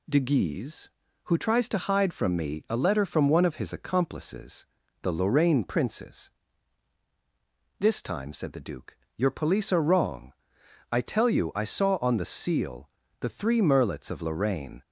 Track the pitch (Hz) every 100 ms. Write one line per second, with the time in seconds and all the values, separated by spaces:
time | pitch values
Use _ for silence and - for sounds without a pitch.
0 | - 147 127 139 87 71 131 - - _
1 | _ _ - 170 - 233 240 190 - 196
2 | 190 - 101 87 76 76 - 117 165 208
3 | 202 160 143 160 180 - 92 80 - 185
4 | 175 78 - 58 58 - - _ _ _
5 | 95 82 95 131 170 143 - 175 127 -
6 | - - - _ _ _ _ _ _ _
7 | _ _ _ _ _ _ _ _ 208 -
8 | - 80 69 - 85 78 73 65 - _
9 | _ - 131 - 156 202 202 175 151 180
10 | 101 64 64 _ _ _ - - _ 120
11 | - 208 240 151 82 101 107 - 196 190
12 | 123 117 87 - - 156 80 62 71 _
13 | _ _ 123 - 208 233 180 135 113 76
14 | - 78 82 80 107 87 65 58 _